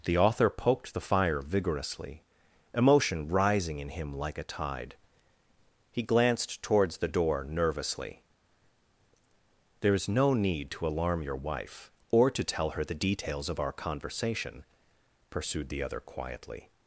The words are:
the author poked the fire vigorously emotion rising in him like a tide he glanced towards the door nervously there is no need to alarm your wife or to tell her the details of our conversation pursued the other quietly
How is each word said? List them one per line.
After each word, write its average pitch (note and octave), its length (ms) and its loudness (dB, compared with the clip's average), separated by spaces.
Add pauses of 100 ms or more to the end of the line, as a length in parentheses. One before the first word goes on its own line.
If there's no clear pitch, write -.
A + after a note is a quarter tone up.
the E2+ 140 2
author G#2+ 320 6
poked - 460 0
the G#2 60 -4
fire F2 400 2
vigorously D#2+ 800 -4 (520)
emotion A#2+ 520 4
rising F#2+ 500 2
in C#2+ 120 -8
him C#2+ 280 -8
like D2 220 -4
a - 40 -8
tide C2+ 520 -6 (960)
he B2 100 -2
glanced A#2 600 2
towards G2+ 360 4
the E2+ 100 -2
door D#2 360 2
nervously C#2+ 800 -2 (1600)
there G2+ 120 4
is F#2+ 140 0
no C3 240 2
need F2+ 400 0
to E2 160 -4
alarm E2 340 0
your C#2 140 -4
wife C2+ 560 -8 (200)
or A#2+ 180 6
to G2+ 140 -4
tell D#2 260 -2
her D2+ 140 -4
the E2 100 -4
details D#2 560 -2
of D#2 80 -4
our C#2+ 140 -2
conversation D2+ 920 -6 (640)
pursued D2 380 -4
the C#2 140 -4
other C2+ 180 -4
quietly - 680 -12 (180)